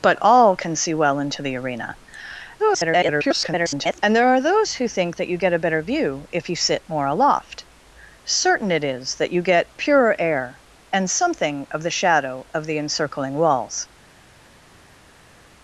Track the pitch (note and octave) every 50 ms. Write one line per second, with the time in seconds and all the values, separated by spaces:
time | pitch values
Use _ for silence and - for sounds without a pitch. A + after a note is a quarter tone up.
0 | - G3 E3 - - G3+ A#3+ B3+ A#3+ G#3 F#3 - - F3 D#3+ D3+ - F3 D#3+ D#3
1 | D#3 C#3+ C#3 C#3+ C#3+ C#3+ C#3 - C#3+ C3+ C3 B2 B2+ C3 B2 A2+ - - - -
2 | - - - - - - - - - - - - G#4 G#4+ G4 - E3+ E3 D#3+ F3
3 | F3+ D#3+ D3 D3 C#3+ F3+ E3+ - - - E3+ F3 E3+ E3 C#3+ C#3+ - E3+ - -
4 | - G#3 A3 A3+ A#3+ B3+ B3+ C4 C4 D#4+ F#4+ A4 G#4+ - - - B3+ A3+ - G3+
5 | F3 F3 E3 - F3+ D#3+ F3+ F3 F#3+ F3+ E3+ E3 E3 E3+ D#3+ D#3 D#3 F3+ C4 D#4+
6 | C4 D3+ C3+ C#3 C#3+ - - F3 - - F3 - - - D#3 - - - D#3+ D3+
7 | C#3 C#3 C#3+ G3 C4+ C#4+ F3+ C2 - - - - - - - - _ - - -
8 | - - - _ _ - - - - F#4 F4+ - A#3 G3 E3+ D#3 D3 C#3 B2+ B2
9 | C3 - - - D#3 - - F3+ E3+ F#3 F3+ E3+ - - - - - D4 C#4+ C#4
10 | B3 A3 F3 - F3 E3 D#3 C3+ B2+ B2 - - - - - - - _ - F#3+
11 | F#3+ F3+ - - - F4 E4 - F3 D3+ C#3+ C#3 C#3 - - D#3 D#3+ E3+ - -
12 | - F3+ E3 D3+ C#3 C3 B2+ C3 B2+ - - D#3+ D#3 D#3 D3 D3 D3 D3 - -
13 | D#3 C#3 - D3 C3+ C3+ C3+ D3 E3+ D#3+ C#3 B2 G#2+ - - - - - - -
14 | - - - - - - - - - - - - _ - - - - - - -
15 | - - _ - - - - - - - - -